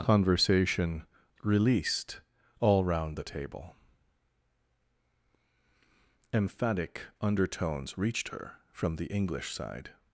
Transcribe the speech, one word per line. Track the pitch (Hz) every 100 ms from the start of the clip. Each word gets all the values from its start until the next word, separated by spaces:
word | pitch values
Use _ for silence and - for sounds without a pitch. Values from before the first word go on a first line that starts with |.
Conversation | - 107 92 90 - 95 92 - 85 82 - _ _ _
released | 104 104 113 113 - - - - _ _ _ _
all | 110 98
round | 92 82 78 76
the | -
table. | 78 69 - 92 - _ _ _ _ _ _ _ _ _ _ _ _ _ _ _ _ _ _ _ _ _ _ _ _ _
Emphatic | 110 98 - 117 95 82 - - _
undertones | 104 101 95 - 85 71 67 -
reached | 107 117 -
her | - - - _
from | - 85 80
the | 85
English | 101 95 69 -
side. | - 58 57 - - _